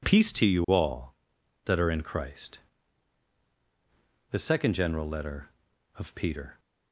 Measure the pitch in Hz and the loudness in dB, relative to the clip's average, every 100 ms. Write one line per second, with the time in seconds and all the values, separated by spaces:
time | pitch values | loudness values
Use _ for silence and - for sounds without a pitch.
0 | - 214 214 - 107 90 87 95 76 62 | 6 4 4 2 2 4 4 4 4 -2
1 | - _ _ _ _ _ - 87 85 80 | -12 _ _ _ _ _ -2 2 2 0
2 | 80 87 71 - - - _ _ _ _ | -4 -6 -8 -14 -18 -20 _ _ _ _
3 | _ _ _ _ _ _ _ _ _ _ | _ _ _ _ _ _ _ _ _ _
4 | _ _ _ 104 - 156 127 90 87 80 | _ _ _ -6 0 0 2 2 0 -2
5 | 78 78 76 71 - _ _ _ _ - | -4 -6 -6 -10 -14 _ _ _ _ -14
6 | - - 90 73 69 - _ _ _ | -14 -6 -4 -4 -12 -18 _ _ _